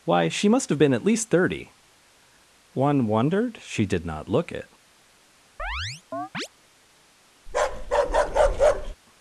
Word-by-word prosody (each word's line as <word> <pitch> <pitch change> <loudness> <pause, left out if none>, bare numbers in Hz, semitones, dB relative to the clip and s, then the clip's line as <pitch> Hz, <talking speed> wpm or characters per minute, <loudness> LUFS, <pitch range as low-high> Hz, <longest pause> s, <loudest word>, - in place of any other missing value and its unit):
Why, 85 -1 +3
she 205 - +2
must 260 +4 +3
have 170 - 0
been 150 -4 +6
at - - -1
least 225 +2 +2
thirty! 165 0 +1 1.0
One 135 -1 +2
wondered; 195 - 0
she 110 - -2
did 90 -4 -3
not 75 -3 -9
look - - 0
it... - - -11
145 Hz, 100 wpm, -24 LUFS, -, 1.0 s, been